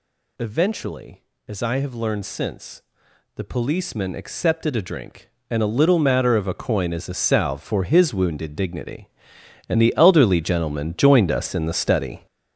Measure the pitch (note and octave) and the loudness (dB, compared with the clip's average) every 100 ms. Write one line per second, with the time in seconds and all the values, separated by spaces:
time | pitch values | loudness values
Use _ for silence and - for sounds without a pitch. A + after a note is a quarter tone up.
0 | _ _ _ - A#2 A#2+ G3 G#3+ G#2+ D2 | _ _ _ -8 -6 0 0 0 -6 -8
1 | G#1+ - _ _ - G#2 A#2 C3 C#3 A#2+ | -14 -20 _ _ -12 -6 -2 -2 -2 -4
2 | A2+ G#2+ G2+ - A2 B1+ - - _ _ | -2 -2 -6 -6 -6 -6 -18 -20 _ _
3 | _ _ _ - G#2 B2 A#2+ F3 - A2 | _ _ _ -12 -6 -4 -2 -2 -4 -4
4 | F#2+ F2 - - E3+ D#3+ D#3 B2+ F#2 D#2 | -4 -6 -10 -2 0 0 -2 -4 -4 -8
5 | G#1+ - _ _ _ A2+ G#2 A#2 D#3+ F3 | -10 -18 _ _ _ -2 0 2 4 4
6 | D3 B2+ B2 A2+ F#2+ F2 - G#2+ F2+ E2+ | 4 2 2 2 0 -6 -2 0 0 -2
7 | - F#2 - B2+ D#2+ C#2+ - G2+ F2 E3 | -6 -6 0 2 2 -4 -2 -2 2 2
8 | E3+ G2 F2+ D2+ D#2 D2+ F#2+ E2+ G#1+ - | 2 0 0 -2 -6 -4 -4 -4 -10 -12
9 | - _ _ - - - - A2+ A2+ - | -16 _ _ -20 -20 -20 -2 2 4 6
10 | E3+ E3+ G#2+ F2 D#2 F2 D#2+ D2 D#2 E2+ | 6 8 4 4 2 0 0 -2 -4 2
11 | C#3 C3+ F2+ B1 - F2+ D#2+ - - E2+ | 4 6 4 0 -2 -4 -2 -2 0 0
12 | C2+ A1 _ _ _ | -2 -10 _ _ _